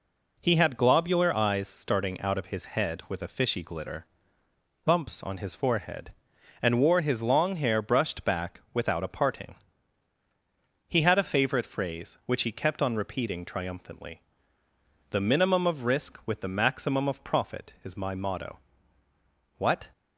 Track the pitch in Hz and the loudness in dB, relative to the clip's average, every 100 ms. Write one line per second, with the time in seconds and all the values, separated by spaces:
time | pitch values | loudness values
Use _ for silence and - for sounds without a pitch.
0 | _ _ _ _ - 165 160 123 120 147 | _ _ _ _ 2 4 4 4 6 6
1 | 170 175 175 107 107 101 98 - - 101 | 4 0 2 2 2 0 -4 -10 0 0
2 | 95 92 98 98 - 92 - - 95 82 | 0 -2 -2 -2 -2 -8 -4 -2 -2 -4
3 | - 95 85 - 104 - 80 80 76 78 | -8 -8 -8 -2 -2 -2 -6 -8 -6 -10
4 | - _ _ _ _ _ _ _ - 170 | -12 _ _ _ _ _ _ _ 0 0
5 | 147 - - 95 98 - 131 113 - 82 | 0 -8 -8 -6 -8 -2 0 0 -2 -12
6 | - - _ _ - - 117 120 147 175 | -12 -20 _ _ -20 0 2 4 4 4
7 | 151 117 113 139 185 185 131 110 107 123 | 2 -2 2 2 2 0 0 0 2 2
8 | 151 - - 87 90 - _ 120 - 85 | 2 -2 -2 -2 -4 -10 _ -2 0 -2
9 | 92 - 139 - - - _ _ _ _ | -4 0 -2 -2 -16 -18 _ _ _ _
10 | _ _ _ _ _ _ _ _ _ 170 | _ _ _ _ _ _ _ _ _ 4
11 | 156 185 180 143 135 127 - - 92 82 | 4 4 2 2 2 0 -2 -4 -4 -4
12 | - - - 123 117 - 156 - 135 113 | -10 -12 -2 0 0 -2 -4 0 0 0
13 | 98 - 113 87 87 95 90 90 - - | -2 -2 -2 -4 -6 -6 -6 -8 -12 -14
14 | - 85 _ _ _ _ _ _ _ _ | -14 -16 _ _ _ _ _ _ _ _
15 | _ 101 101 147 185 185 175 151 120 139 | _ 0 2 4 4 4 2 0 0 0
16 | - - - 104 95 95 117 - 139 135 | -2 -8 -6 -4 -4 0 -2 0 -2 0
17 | 139 - - 143 - - - - 95 95 | -2 -6 -2 -2 0 -8 -14 -16 -14 -6
18 | 95 95 98 90 - - _ _ _ _ | -6 -4 -4 -4 -8 -14 _ _ _ _
19 | _ _ _ _ _ _ 107 165 - _ | _ _ _ _ _ _ 0 0 -6 _
20 | _ | _